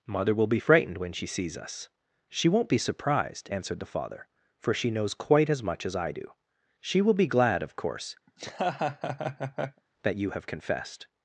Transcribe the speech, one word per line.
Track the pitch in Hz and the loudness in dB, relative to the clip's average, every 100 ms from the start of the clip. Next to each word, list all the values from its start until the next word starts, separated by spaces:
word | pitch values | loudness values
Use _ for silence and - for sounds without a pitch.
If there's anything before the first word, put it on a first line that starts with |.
| - | -4
"Mother | 95 101 | 0 2
will | 107 107 | 2 2
be | 113 | 2
frightened | - 160 - 90 | 6 6 4 -6
when | 90 | -6
she | - 87 | -6 -6
sees | - 85 73 | -4 -4 -6
us." | - - - _ _ _ _ | -12 -14 -16 _ _ _ _
"She | - 165 | 2 4
won't | 208 240 | 4 2
be | 117 | 2
surprised," | - - 143 143 76 - - | 2 -2 0 0 0 -6 -6
answered | 98 - 87 | -6 -4 -8
the | 95 | -4
father, | 80 60 52 - _ _ _ | -6 -6 -10 -18 _ _ _
"for | - | -2
she | 110 123 | 0 0
knows | 110 104 | 0 -2
quite | - - 151 156 | -4 4 6 6
as | 143 | 0
much | 98 82 | -2 -4
as | 95 90 | -4 -4
I | 85 | -4
do. | - - - _ _ _ _ | -6 -12 -18 _ _ _ _
She | - 185 | 0 2
will | 202 | 4
be | 196 160 | 4 4
glad, | 123 123 87 | 4 4 2
of | 76 | -2
course, | - 82 57 - - _ _ - - 180 131 151 139 - 139 147 139 135 143 143 _ _ _ | -4 -6 -6 -12 -14 _ _ -14 -4 -4 -2 -4 -4 -8 -6 -8 -6 -8 -6 -6 _ _ _
that | 104 98 | -2 0
you | 98 | -2
have | 90 - | -4 -8
confessed." | 78 - 71 - - - _ | -10 -2 -2 -4 -14 -20 _